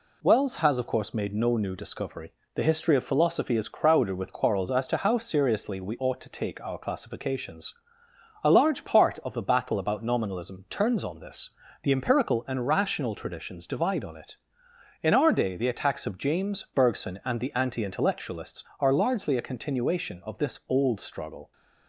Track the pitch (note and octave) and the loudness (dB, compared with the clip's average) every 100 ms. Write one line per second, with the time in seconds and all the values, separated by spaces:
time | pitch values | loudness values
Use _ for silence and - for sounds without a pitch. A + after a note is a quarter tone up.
0 | _ _ E3 A#3+ C#4 - D#3 B2 B2 A2+ | _ _ 4 4 4 2 2 2 0 0
1 | G#2+ A2 G2+ G#2 A#2+ A#2 G2 F#2+ G2 - | 0 -2 0 2 2 2 0 -2 -6 -4
2 | G2 - D#2+ _ _ - A#2+ D#3 - C3+ | -6 -6 -12 _ _ 0 0 2 2 2
3 | - C#3 E3+ - - A2+ G#2 - D3+ D#3+ | 2 2 2 0 0 0 -2 2 4 4
4 | G#2 F#2 F#2 - B2 G2+ F#2 C3 C3+ D#3 | 4 -2 -4 0 0 2 0 0 0 0
5 | G3+ A#3+ - D3 C3+ G#2+ - F#2+ F#2 A#2+ | 0 0 0 2 4 2 0 -6 -4 -2
6 | C3 B2+ - - G#2+ - A2 F2 - F#2 | -2 -4 -8 -6 -6 -4 -8 -6 -6 -6
7 | - A2 C3+ C3+ - E2 - - _ _ | -6 -6 -4 -4 -6 -10 -10 -10 _ _
8 | _ _ - - D3+ F#3+ D4+ C#4+ - A3 | _ _ -20 -2 6 6 6 0 2 4
9 | C#3+ - B2 A#2 G2+ B2 - G#2 F#2+ G#2 | 4 2 -6 -4 0 0 2 -2 0 -2
10 | A2+ B2 G#2+ F#2 E2+ F#2+ - - A3+ A3+ | 0 0 0 -4 -6 -12 -12 0 0 2
11 | G#2+ D#2+ - - - _ - - C#3 C3+ | -2 -8 -6 -6 -6 _ -20 -6 0 0
12 | - C#4+ - A#2 - C3 B2 D#3+ G3+ - | 4 4 4 -2 0 -4 0 0 0 -2
13 | B2+ G#2 G2+ E2+ - F2+ - B2+ F3 F#3 | -4 -4 -6 -8 -10 -12 -8 -2 -2 -2
14 | G2 D#2+ - - _ _ _ - - _ | -6 -12 -16 -20 _ _ _ -20 -20 _
15 | D#3 G#3+ D#4+ E3 G2 F#2 B2 - C#3+ C3+ | 2 4 4 4 0 0 -2 0 -2 -2
16 | B2 F#2 C3+ E3+ G3 G3+ - - B2+ A2 | -6 -2 -2 -2 -2 -4 -2 2 2 2
17 | - F#2 C3 A#2+ B2+ B2 C3 A#2+ G2+ G#2 | -6 -6 -4 -4 -2 -2 -2 -2 -4 0
18 | D#3 - - E2+ D#2+ - - - C#3 C#3 | 0 0 -8 -8 -8 -12 -16 -2 2 2
19 | A3+ A#3+ - B2+ - B2+ - C3 B2 F3+ | 2 -2 0 -2 -2 -6 -4 -2 0 -2
20 | - F2+ A2 G#2 C#3+ - - C3 C3+ G#2+ | -6 -10 -10 -4 -4 -4 0 2 2 0
21 | - - D#2 D2+ D#2 _ _ _ | -4 -8 -8 -10 -16 _ _ _